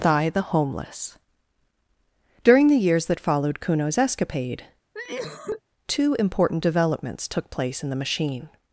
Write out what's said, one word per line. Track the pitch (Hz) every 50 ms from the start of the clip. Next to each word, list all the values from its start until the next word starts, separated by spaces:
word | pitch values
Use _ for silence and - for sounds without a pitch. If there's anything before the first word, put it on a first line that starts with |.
Thigh | - 170 156 147 156 160
THE | - 196
HOMELESS | 190 - - 160 147 139 113 78 - - - - - - - - _ _ _ _ _ _ _ _ _ _ _ _ _ _ _ _ _ _ _ _ _ _ _ _ _
During | 233 247 269 294 294
the | 294 254
years | 196 175 165 165 160
that | - 175 -
followed | - 180 151 143 143 147 143 -
Kuno's | - - 165 151 147 151 156 233
escapade, | 269 262 - - - - - 143 127 127 120 - - - _ _ _ _ _ 415 494 480 494 523 453 - - - - 392 440 440 _ _ _ _ _
two | - - - 285 294 285 -
important | 208 190 - - 180 - - 165
developments | - 170 160 170 165 160 147 - - 123 - - -
took | - - 170 - _
place | - - 131 127 127 -
in | - 139
the | 135
Machine. | 131 139 - - - 160 143 135 120 156 151 _ _ _ _